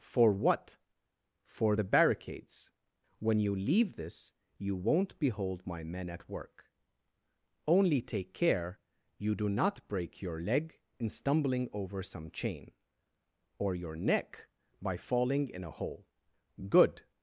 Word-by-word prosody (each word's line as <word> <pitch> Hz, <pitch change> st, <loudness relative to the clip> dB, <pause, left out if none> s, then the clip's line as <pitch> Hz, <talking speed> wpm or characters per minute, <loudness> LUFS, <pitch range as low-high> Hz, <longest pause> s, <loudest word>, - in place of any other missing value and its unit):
"For 115 Hz, -4 st, +5 dB
what?" 95 Hz, -, +1 dB, 0.7 s
"For 110 Hz, -1 st, +1 dB
the 105 Hz, 0 st, +2 dB
barricades. 95 Hz, -, +2 dB, 0.5 s
When 110 Hz, 0 st, +2 dB
you 100 Hz, -1 st, +2 dB
leave 190 Hz, -, +2 dB
this -, -, -5 dB, 0.2 s
you 100 Hz, 0 st, -2 dB
won't 155 Hz, -, +1 dB
behold 100 Hz, -, -1 dB
my 85 Hz, -2 st, -5 dB
men 90 Hz, +2 st, -6 dB
at 85 Hz, -, -10 dB
work. -, -, -10 dB, 1.0 s
Only 170 Hz, -5 st, +5 dB
take 95 Hz, -5 st, -5 dB
care 90 Hz, -, +1 dB, 0.4 s
you 105 Hz, +1 st, 0 dB
do 105 Hz, -1 st, -1 dB
not 195 Hz, -, 0 dB
break 95 Hz, -2 st, -5 dB
your 85 Hz, -3 st, -4 dB
leg 135 Hz, -, -1 dB, 0.2 s
in 115 Hz, -2 st, -1 dB
stumbling 135 Hz, -1 st, +1 dB
over 100 Hz, -1 st, -4 dB
some 80 Hz, -4 st, -7 dB
chain -, -, -5 dB, 0.9 s
or 100 Hz, -2 st, 0 dB
your 85 Hz, -3 st, -6 dB
neck -, -, 0 dB, 0.3 s
by 95 Hz, -2 st, -2 dB
falling 125 Hz, +6 st, +1 dB
in 90 Hz, 0 st, -8 dB
a 80 Hz, -, -8 dB
hole." -, -, -7 dB, 0.6 s
"Good! -, -, +6 dB
105 Hz, 135 wpm, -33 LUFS, 90-125 Hz, 1.0 s, Good